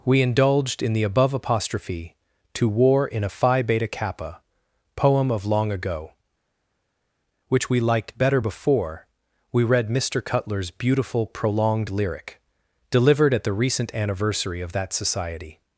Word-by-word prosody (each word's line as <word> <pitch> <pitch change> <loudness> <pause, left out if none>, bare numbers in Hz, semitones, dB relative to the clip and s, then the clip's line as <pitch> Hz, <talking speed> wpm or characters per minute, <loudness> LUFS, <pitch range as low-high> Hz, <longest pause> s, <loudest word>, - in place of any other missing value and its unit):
We 130 0 +4
indulged 135 +1 +2
in 115 - -1
the 110 0 +1
above 130 +6 +3
apostrophe 95 - -4 0.4
to 120 - +2
War 130 +5 +4
in 110 -4 -4
a 100 - -2
Phi 125 +8 +2
Beta 115 -1 0
Kappa - - -7 0.5
poem 135 -1 +3
of 110 -4 -2
long 105 0 0
ago, 90 -5 -6 1.3
which 130 0 +1
we 125 -1 +2
liked 115 -3 -1
better 135 +1 +3
before 110 - -2 0.4
we 120 -1 +2
read 120 -2 +2
Mister 130 +2 0
Cutler's 105 -6 -4
beautiful 125 +1 -1
prolonged 110 0 -1
lyric 100 -3 -5 0.5
delivered 145 +3 +5
at 115 -4 0
the 105 - -1
recent 120 +2 -1
anniversary 100 -3 -2
of 90 -1 -8
that 95 0 -4
Society. 85 -6 -3
115 Hz, 140 wpm, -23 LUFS, 100-130 Hz, 1.3 s, delivered